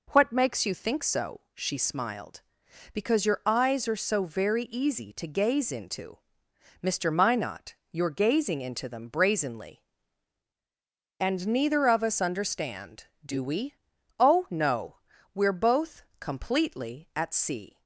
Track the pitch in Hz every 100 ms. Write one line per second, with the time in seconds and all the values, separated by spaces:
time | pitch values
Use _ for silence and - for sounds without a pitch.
0 | - 277 277 240 254 - 214 185 220 294
1 | - 131 98 - _ - - 139 - 139
2 | 117 104 - - _ _ _ - - 214
3 | - 226 208 214 214 226 262 269 226 214
4 | - 208 180 190 196 226 240 233 285 233
5 | 104 - 160 147 214 285 254 123 90 -
6 | 90 - _ _ _ _ - - 180 -
7 | 170 160 202 233 127 80 - - _ 165
8 | 175 143 214 302 294 143 127 123 127 117
9 | 117 147 190 208 143 113 82 - _ _
10 | _ _ _ _ _ _ _ _ _ _
11 | _ _ 185 185 185 240 294 294 262 226
12 | 226 - 180 180 202 - 147 98 101 110
13 | - _ 143 135 131 165 277 _ _ _
14 | _ - 254 349 359 160 151 120 82 -
15 | _ - _ 190 202 185 220 262 320 -
16 | _ _ - 135 - 269 330 - 117 131
17 | 160 151 165 - - 123 98 _